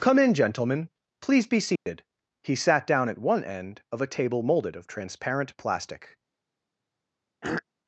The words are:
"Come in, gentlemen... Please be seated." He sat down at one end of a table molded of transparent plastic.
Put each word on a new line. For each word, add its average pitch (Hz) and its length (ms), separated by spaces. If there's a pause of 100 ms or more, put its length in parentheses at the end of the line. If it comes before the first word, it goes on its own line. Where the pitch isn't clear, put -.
"Come 262 160
in, 262 160
gentlemen... 131 560 (300)
Please 269 260
be 233 140
seated." - 440 (380)
He 139 140
sat 147 320
down 135 200
at 110 120
one 165 240
end 95 480
of 117 100
a 135 60
table 123 340
molded 127 340
of 87 120
transparent 131 720
plastic. - 600 (1700)